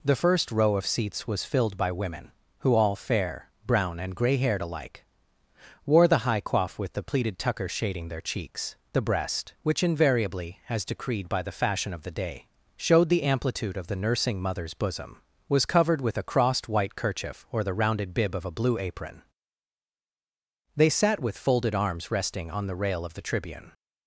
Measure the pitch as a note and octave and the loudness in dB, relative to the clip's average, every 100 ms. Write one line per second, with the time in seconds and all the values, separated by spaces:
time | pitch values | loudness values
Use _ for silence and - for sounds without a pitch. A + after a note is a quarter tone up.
0 | C3+ C3+ F3 F3+ - A2 G#2+ G2+ - - | 2 4 4 2 2 2 4 2 0 -2
1 | G#2 - - G2+ - C3+ A2+ F#2+ F#2 F2+ | -2 -4 -4 -4 0 0 0 0 -2 0
2 | F#2+ D2+ - _ _ _ C3+ A2+ G#2+ G2 | -4 -6 -14 _ _ _ 2 4 4 2
3 | - A2+ F2 C2+ - _ - A2 F#2 E2+ | 0 0 0 -6 -14 _ 0 2 2 -2
4 | F#2 F2+ A#2+ C3+ C3 G2+ F2 D#2+ C2+ - | -6 -2 0 2 0 0 -2 -6 -10 -16
5 | _ _ _ _ _ _ - - - D#3 | _ _ _ _ _ _ -20 -12 4 6
6 | F3 C#3+ B2+ G#2+ - A2 F#2 - G2 - | 8 4 2 0 2 0 0 -4 -4 -4
7 | - C3+ A2+ F#2+ B2+ - A2+ - G#2+ F2+ | -2 0 0 -2 -4 -2 -4 -2 -2 -2
8 | E2+ D#2+ - - D#2+ - - - _ C#3 | -6 -6 -6 -6 -6 -8 -10 -12 _ -2
9 | A2+ F#2 D2 - - _ D3+ D#3 F3 D3+ | 2 0 0 -4 -6 _ -2 0 0 4
10 | D3 B2 G2+ F#2 E2+ - - A2+ - A2 | 4 4 0 -4 -8 -10 -6 -4 -4 -6
11 | - A2 F2+ F#2+ F2+ - A#2 G2 G2+ E2+ | -4 -4 -2 -2 -2 -2 -2 0 -4 -6
12 | F2 E2 F2+ C#2 - _ _ - - E3 | -8 -6 -6 -6 -16 _ _ -8 4 6
13 | E3+ F3 C#3+ C3+ C3 - G#2+ F#2 E2+ F#2+ | 6 2 2 0 0 -2 -4 -4 -4 -2
14 | G#2 A#2+ - G2 F#2 F#2 E2 - G2+ - | 0 0 0 -2 -2 -4 -6 -4 -4 -4
15 | - - _ _ _ C#3 - F3 D#3+ D#3 | -12 -16 _ _ _ 0 4 4 4 2
16 | B2 A2 - C#3 B2+ B2+ - G#2+ G2+ - | 0 -2 0 2 2 0 0 0 0 -2
17 | A2 - - - - A#2 G2 F#2 A2 G#2+ | -4 -2 -8 -10 -6 -2 -2 0 0 0
18 | F#2+ F2+ G#2 F#2 F2 D#2+ B2 A#2 F#2+ - | -2 -2 -2 -2 -6 0 0 0 -2 -6
19 | - - _ _ _ _ _ _ _ _ | -12 -12 _ _ _ _ _ _ _ _
20 | _ _ _ _ _ _ _ - D#3 - | _ _ _ _ _ _ _ 2 4 4
21 | G#3 A3 B2 - - B2 A2 G2 G2 E2+ | 2 2 -4 -2 2 2 2 0 0 -2
22 | - G#2 - G2+ E2 F#2+ G2 F#2 G2+ F2+ | -2 -2 -2 -6 -6 -4 -4 -2 -2 -2
23 | E2+ - - A2 E2+ D2+ - _ _ _ | -4 -8 -4 -4 -4 -12 -16 _ _ _